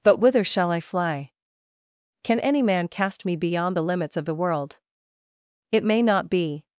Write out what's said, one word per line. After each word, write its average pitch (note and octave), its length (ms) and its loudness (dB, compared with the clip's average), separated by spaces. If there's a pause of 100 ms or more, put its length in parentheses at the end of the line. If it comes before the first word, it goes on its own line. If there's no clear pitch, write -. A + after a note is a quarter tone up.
But G#3 140 6
whither A#3+ 260 4
shall F3 280 0
I E3+ 80 0
fly? E3 520 -4 (920)
Can A3+ 160 0
any C#4+ 220 0
man F#3 260 0
cast G3 380 -6
me F3+ 100 0
beyond F3 400 -2
the E3+ 80 0
limits E3+ 340 -4
of D#3 100 -4
the D#3+ 80 -4
World? D#3 460 -4 (920)
It A3 120 2
may A3 180 2
not G#3 280 2
be! D#3+ 360 -2 (140)